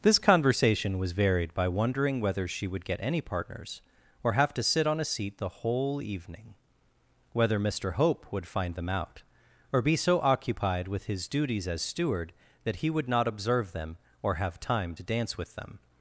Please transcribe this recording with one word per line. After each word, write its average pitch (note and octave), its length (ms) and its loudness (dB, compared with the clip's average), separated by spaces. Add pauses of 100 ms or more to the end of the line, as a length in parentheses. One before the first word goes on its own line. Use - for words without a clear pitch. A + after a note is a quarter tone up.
This G#3 140 6
conversation B2 800 4
was F#2 140 0
varied F2+ 420 2
by F#2 140 2
wondering B2+ 540 0
whether F#2+ 260 0
she - 180 -6
would F#2 200 -4
get F2 160 -4
any D3 200 -2
partners, - 600 -8 (420)
or A#2 100 2
have C#3 220 2
to A#2+ 80 -4
sit D#3 240 2
on D#3 120 0
a D#3 60 -2
seat G2+ 320 -6
the - 240 -6
whole C3+ 400 -2
evening; G#2 540 -10 (800)
whether A2 260 4
Mister G2+ 320 0
Hope D3+ 400 2
would F#2 160 -4
find F2+ 260 -2
them E2+ 160 -4
out, F#2 320 -4 (500)
or C3 80 2
be C#3+ 160 2
so F3+ 260 2
occupied G2 640 0
with F#2+ 180 -4
his F#2+ 220 -4
duties B2 400 -2
as E2+ 160 -2
steward G2 500 -2 (300)
that G#2+ 140 -4
he D#3 120 -2
would D#3 180 0
not A#2+ 200 2
observe G#2+ 460 0
them D#2+ 240 -6 (260)
or G2 120 2
have F2 240 -4
time F#2 360 -2
to F2 100 -12
dance A2+ 340 -2
with - 200 -8
them. - 240 -12 (220)